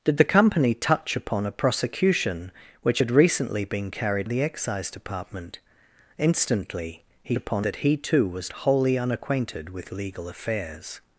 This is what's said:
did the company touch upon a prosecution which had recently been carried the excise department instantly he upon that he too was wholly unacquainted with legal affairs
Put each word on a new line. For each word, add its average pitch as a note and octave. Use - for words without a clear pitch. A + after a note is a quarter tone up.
did D3+
the D#3
company F3
touch -
upon G#2
a G#2
prosecution A#2
which B2+
had A#2
recently B2
been G2+
carried G2+
the A#2+
excise G#2+
department F#2
instantly G2
he A#2+
upon G#2
that G2+
he C#3+
too C#3+
was F2+
wholly C3
unacquainted B2
with F#2
legal F#2+
affairs F2